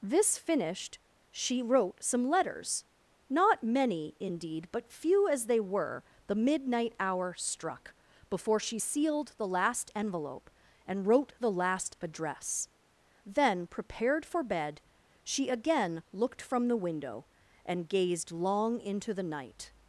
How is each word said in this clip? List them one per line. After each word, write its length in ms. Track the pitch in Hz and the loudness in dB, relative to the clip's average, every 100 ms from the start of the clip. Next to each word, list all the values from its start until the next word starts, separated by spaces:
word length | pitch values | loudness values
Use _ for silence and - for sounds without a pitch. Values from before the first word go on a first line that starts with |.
This 340 | 196 311 403 | 2 4 4
finished, 600 | - - 311 160 185 - - _ _ _ | 2 0 0 0 -4 -10 -14 _ _ _
she 320 | - - 254 | -8 -2 -2
wrote 420 | 233 262 190 - | 4 4 4 -2
some 240 | - 247 247 | 0 0 4
letters. 580 | 359 339 - - - - _ _ _ _ | 2 2 -4 -6 -6 -6 _ _ _ _
Not 340 | 277 403 - | 4 4 4
many, 520 | 226 254 262 170 156 - | 2 2 2 0 -6 -6
indeed, 480 | 190 170 165 160 170 | -6 -4 -4 -6 -6
but 200 | 240 - | -8 -8
few 380 | - 311 392 392 | -4 4 4 4
as 160 | 285 | 2
they 140 | 220 233 | 2 0
were, 440 | 196 196 143 120 - - | 2 0 -2 -6 -12 -20
the 100 | - | -2
midnight 580 | 208 240 302 269 240 233 - | 2 4 2 0 0 0 -2
hour 360 | 190 185 180 | -2 0 -2
struck 580 | 180 - - 160 123 - _ _ - - | -4 -6 -4 -6 -8 -16 _ _ -20 -6
before 300 | 185 - 214 | -4 2 2
she 200 | - 226 | 2 -4
sealed 560 | - 294 311 294 269 - | -2 0 0 0 -4 -6
the 100 | 208 | -2
last 440 | 180 202 247 - | 2 2 0 -6
envelope 560 | 214 214 175 143 139 - _ _ _ - | -4 -4 -4 -6 -10 -16 _ _ _ -6
and 180 | 190 | -2
wrote 280 | 196 254 277 - | 4 4 4 -4
the 120 | 233 | -2
last 460 | 180 180 185 - - | 0 0 0 -6 -8
address. 680 | 170 156 156 131 - - - _ _ _ _ _ | -10 -6 -6 -6 -6 -6 -8 _ _ _ _ _
Then, 420 | 202 202 269 180 175 | -6 2 2 2 -6
prepared 580 | - - - 226 311 | -10 -12 -2 0 0
for 180 | - 349 | -2 -4
bed, 380 | 247 175 151 147 _ _ _ _ | -2 -2 -2 -8 _ _ _ _
she 260 | - - 247 | -6 -2 -2
again 540 | 247 294 320 185 165 - | 0 2 2 2 -4 -10
looked 320 | 190 247 - | -2 -2 -4
from 240 | - 254 240 | -2 0 2
the 100 | 233 | 2
window, 500 | 180 156 135 110 - _ _ _ | 0 -4 -6 -10 -14 _ _ _
and 240 | - 180 165 | -4 -4 0
gazed 420 | 196 180 170 - | 0 2 0 -4
long 500 | 165 185 202 220 240 | -2 0 2 0 -2
into 340 | 202 202 214 | -4 -4 -4
the 80 | 196 | -4
night. 500 | 180 151 123 - - _ | -4 -6 -10 -16 -18 _